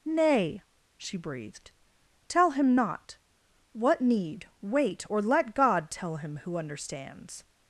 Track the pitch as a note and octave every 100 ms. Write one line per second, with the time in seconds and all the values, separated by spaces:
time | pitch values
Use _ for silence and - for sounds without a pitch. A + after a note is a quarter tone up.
0 | D#4 D#4+ D#4 C4+ E3 G3+ _ _ _ _
1 | - F#3+ E3 C3 G#2 - - _ _ _
2 | _ _ _ E4+ F4+ C#4 C4+ B3 G#3 -
3 | - - _ _ _ _ _ A3+ B3 E4+
4 | B3 A3+ E3 D#3 - _ G3+ C4+ B3+ E3
5 | - G#3 G#3 D4+ C4 A#3 C4+ F3+ D#3 -
6 | F3+ D#3+ D3+ D3 - E3+ D#3 D3 - C#3+
7 | C3+ - - - _ _